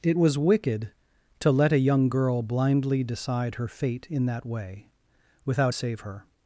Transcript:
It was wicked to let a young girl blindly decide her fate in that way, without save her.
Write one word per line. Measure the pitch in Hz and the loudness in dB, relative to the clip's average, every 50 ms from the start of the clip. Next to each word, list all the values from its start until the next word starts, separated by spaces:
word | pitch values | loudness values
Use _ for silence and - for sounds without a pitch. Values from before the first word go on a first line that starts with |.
| - | 0
It | 165 165 | 0 2
was | 175 170 160 135 143 | 4 4 4 4 2
wicked | 147 170 214 214 - 131 110 110 113 104 _ _ _ _ _ _ _ _ _ _ | 2 2 2 2 2 -2 -4 -4 -6 -10 _ _ _ _ _ _ _ _ _ _
to | - 156 | 2 4
let | 135 131 147 151 | 4 6 4 4
a | 156 139 | 4 4
young | 131 135 139 135 131 127 | 4 4 4 4 2 2
girl | 123 131 131 131 123 120 | 2 0 0 0 0 -2
blindly | 113 110 120 123 131 139 139 143 135 135 139 135 | -4 -2 -2 0 2 2 2 2 0 0 -2 -2
decide | 127 117 117 - - - 123 123 123 120 110 | -2 -4 -6 -6 -6 -4 -4 -2 -4 -4 -4
her | - 120 | -6 -8
fate | 110 - - 143 131 120 123 - - | -8 -6 -4 -4 -4 -4 -6 -10 -6
in | 165 139 127 | -4 -2 -2
that | 123 117 117 - | -2 -2 -6 -8
way, | 117 117 113 101 92 95 107 - _ _ _ _ _ _ _ _ _ _ _ _ | -8 -8 -8 -8 -10 -14 -16 -18 _ _ _ _ _ _ _ _ _ _ _ _
without | 139 123 143 135 127 | -2 0 2 2 0
save | 120 - - 120 113 107 | 0 -2 -4 -6 -6 -6
her. | - 104 98 98 - _ _ _ _ | -10 -12 -14 -14 -16 _ _ _ _